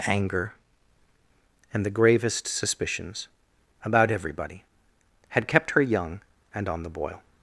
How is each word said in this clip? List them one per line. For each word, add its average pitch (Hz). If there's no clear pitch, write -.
Anger 98
and 104
the 104
gravest 113
suspicions -
about 113
everybody 80
had 117
kept -
her -
young 98
and 104
on 82
the 82
boil. 82